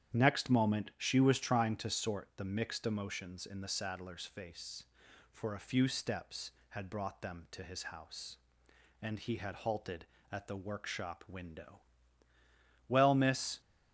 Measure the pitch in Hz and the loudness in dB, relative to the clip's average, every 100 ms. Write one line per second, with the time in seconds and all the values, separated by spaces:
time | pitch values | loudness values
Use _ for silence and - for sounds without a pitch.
0 | _ 117 135 - - 123 107 107 101 _ | _ 6 6 6 4 6 6 2 -2 _
1 | - 131 135 131 - 123 113 104 110 - | 4 6 8 6 4 4 4 0 -4 -2
2 | 113 101 - - 98 101 113 - 117 104 | -2 -4 -8 -8 -4 -2 -2 -2 -2 -2
3 | 98 - 90 90 - 98 98 - 98 92 | -4 -6 -8 -12 -10 -8 -6 -4 -4 -6
4 | 90 85 - - 87 82 - - - _ | -8 -10 -10 -10 -12 -12 -12 -14 -16 _
5 | - - - - 110 101 - 127 131 - | -20 -20 -20 -8 -6 -6 0 2 4 2
6 | - 98 - - - _ _ 107 95 107 | -2 -4 -6 -12 -12 _ _ -10 -6 -4
7 | 95 - 95 87 82 - 92 92 - 80 | -6 -6 -10 -10 -12 -14 -10 -10 -10 -12
8 | 80 - - - _ _ _ - _ _ | -14 -14 -14 -16 _ _ _ -20 _ _
9 | 110 107 - 107 98 90 113 104 - 85 | -8 -6 -4 -4 -4 -4 -2 -2 -4 -10
10 | - _ _ 101 - 98 95 104 - - | -12 _ _ -10 -6 -8 -6 -8 -6 -6
11 | 90 85 - 92 87 80 76 85 _ _ | -6 -8 -12 -10 -10 -12 -16 -20 _ _
12 | _ _ _ _ _ _ _ _ - 131 | _ _ _ _ _ _ _ _ 2 6
13 | 139 135 135 131 - - _ _ _ | 8 8 4 2 -4 -8 _ _ _